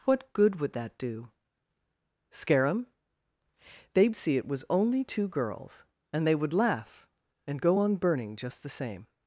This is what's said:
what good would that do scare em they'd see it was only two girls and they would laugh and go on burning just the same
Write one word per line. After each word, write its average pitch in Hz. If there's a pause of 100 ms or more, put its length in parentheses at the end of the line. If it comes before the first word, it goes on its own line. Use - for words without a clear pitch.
what 262
good 208
would 147
that 117
do 117 (1000)
scare 135
em 202 (1040)
they'd 196
see 139
it 120
was 139
only 233
two 202
girls 127 (260)
and 160
they 160
would 151
laugh 175 (400)
and 143
go 180
on 202
burning 135
just -
the 143
same 110 (180)